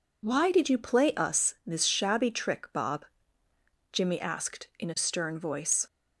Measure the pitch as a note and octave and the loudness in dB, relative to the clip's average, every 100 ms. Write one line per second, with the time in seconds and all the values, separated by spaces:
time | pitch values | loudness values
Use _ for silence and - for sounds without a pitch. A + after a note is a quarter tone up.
0 | _ _ G#3+ C4 F4+ F4+ C#4 B3+ - A#3+ | _ _ 0 2 4 2 2 0 4 4
1 | D4 - D#3+ - - - - D#3+ - - | 4 2 0 0 -2 -4 -8 0 0 2
2 | G3 A3 A#3+ A3+ - - - D3 A#2+ C#3+ | 2 2 2 0 -4 -4 -6 -4 -2 -4
3 | - _ _ _ _ _ _ _ _ - | -8 _ _ _ _ _ _ _ _ -2
4 | F3+ F3 F3 E3 - - - - E3+ D#3+ | 0 0 -4 -6 -8 -10 -18 -10 -6 -4
5 | - F3+ E3 D#3+ E3 C#3+ - - - _ | -4 -2 -4 -4 -4 -4 0 0 -2 _
6 | _ _ | _ _